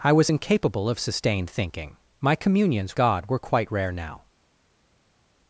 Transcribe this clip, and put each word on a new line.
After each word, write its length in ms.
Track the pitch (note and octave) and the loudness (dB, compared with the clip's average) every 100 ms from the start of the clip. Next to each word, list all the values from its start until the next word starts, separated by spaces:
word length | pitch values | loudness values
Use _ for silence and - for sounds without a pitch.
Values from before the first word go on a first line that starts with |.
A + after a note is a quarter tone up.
I 100 | C#3+ | 6
was 180 | D#3 D#3 | 4 4
incapable 600 | D3+ - G#3 A#2+ G2+ G#2 | 0 2 0 2 -2 -2
of 100 | A#2 | -2
sustained 500 | - - A#2+ G2+ F2 | -4 -2 0 0 -4
thinking 480 | - F2+ - D2+ - _ _ | -4 -6 -6 -14 -16 _ _
My 160 | C3+ D#3 | -2 0
communions 580 | G3+ F#3+ G#3 A2 F#2+ | 2 2 2 0 -2
God 360 | - A#2+ F#2 F#2 | 0 2 0 -2
were 100 | B2+ | -6
quite 320 | - B2 G#2 | 0 -2 0
rare 220 | G#2 F#2+ | -2 -2
now. 300 | F2+ D#2 - _ _ _ _ _ _ _ _ _ _ _ _ | -6 -10 -14 _ _ _ _ _ _ _ _ _ _ _ _